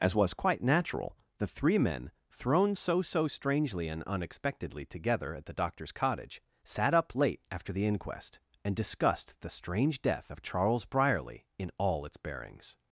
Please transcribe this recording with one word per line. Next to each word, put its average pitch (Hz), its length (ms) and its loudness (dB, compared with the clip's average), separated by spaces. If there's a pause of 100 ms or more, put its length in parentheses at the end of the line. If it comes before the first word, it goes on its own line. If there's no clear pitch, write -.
As 92 140 2
was 101 180 4
quite - 300 0
natural, 127 520 0 (220)
the 104 80 0
three 165 320 2
men, 76 340 0 (200)
thrown 190 440 2
so 185 300 0
so 160 240 0
strangely 139 640 0
and 80 160 -4
unexpectedly 87 800 -4
together 82 500 -2
at 73 120 -10
the 80 60 -10
doctor's 82 380 -4
cottage, - 500 -4 (220)
sat 123 320 0
up 165 220 2
late 131 240 2 (100)
after 92 220 -6
the 98 120 0
inquest, - 540 -2 (260)
and 98 120 0
discussed - 640 0
the 85 100 -8
strange 127 500 0
death 87 320 -2
of - 120 -10
Charles 107 420 2
Brierly 90 600 0 (120)
in 90 200 -4
all 85 260 2
its 73 140 -10
bearings. 57 580 -10 (240)